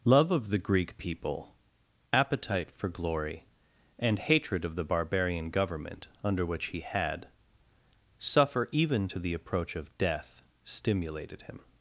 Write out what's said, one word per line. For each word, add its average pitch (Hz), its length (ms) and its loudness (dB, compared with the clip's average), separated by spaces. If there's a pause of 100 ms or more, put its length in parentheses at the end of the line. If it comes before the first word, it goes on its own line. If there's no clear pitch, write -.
Love 143 280 8
of 123 180 0
the 104 80 2
Greek 92 400 0
people, 80 560 -6 (580)
appetite 120 600 0
for - 180 -4
glory, 80 560 -4 (540)
and 113 180 2
hatred 98 480 0
of 80 100 -6
the 85 80 -2
barbarian 85 680 0
government 85 560 -4 (160)
under 98 200 2
which 85 240 -4
he 87 120 -8
had 80 480 -4 (920)
suffer 135 540 2
even 147 380 2
to 90 120 -4
the 87 140 -2
approach 85 420 -2
of 78 220 -8
death, 80 460 -2 (200)
stimulated 80 800 -4
him. - 180 -16 (200)